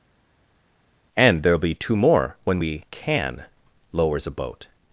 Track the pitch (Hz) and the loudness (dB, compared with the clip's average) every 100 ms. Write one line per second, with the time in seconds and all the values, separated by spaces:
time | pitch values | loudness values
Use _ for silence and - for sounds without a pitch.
0 | _ _ _ _ _ _ _ _ _ _ | _ _ _ _ _ _ _ _ _ _
1 | _ - 123 82 85 85 85 80 - 107 | _ 4 4 4 2 2 0 -2 -2 2
2 | 127 135 65 - - 92 82 78 - - | 4 4 0 -6 -4 -2 -2 -6 -12 -12
3 | - 151 69 64 - _ _ _ _ 82 | -4 -4 -4 -10 -20 _ _ _ _ -2
4 | 80 73 - 71 64 - - _ _ | 0 -2 -6 -8 -10 -12 -20 _ _